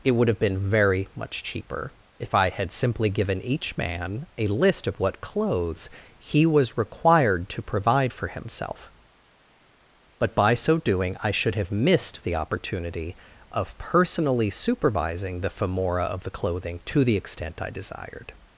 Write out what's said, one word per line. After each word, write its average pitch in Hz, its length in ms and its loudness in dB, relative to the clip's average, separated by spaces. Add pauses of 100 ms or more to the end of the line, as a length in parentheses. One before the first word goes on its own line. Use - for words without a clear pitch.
It 135 80 4
would 120 160 4
have 113 120 0
been 95 200 2
very 98 560 2
much - 280 -8
cheaper - 500 -8 (260)
if - 140 -6
I 95 160 4
had 92 220 -4
simply 113 380 2
given 95 320 0
each - 360 -4
man 90 480 -4 (120)
a 110 100 0
list 147 400 2
of 98 120 -4
what 95 220 0
clothes 95 680 -2 (280)
he - 280 4
was 151 320 4
required 117 720 2
to - 120 -6
provide 123 520 0
for - 160 -6
himself. - 640 -6 (1300)
But - 160 0
by 107 200 4
so 160 240 2
doing 92 440 0
I 107 80 2
should 104 240 0
have 101 160 -2
missed 131 520 2
the 85 120 -2
opportunity 85 800 -4 (360)
of - 280 -6
personally 143 720 2
supervising 90 920 0
the 95 80 -2
femora 92 580 0
of 92 160 -6
the - 80 -8
clothing 87 560 -4
to 147 160 2
the 120 140 4
extent - 440 -6
I 95 100 -6
desired. - 640 -10 (240)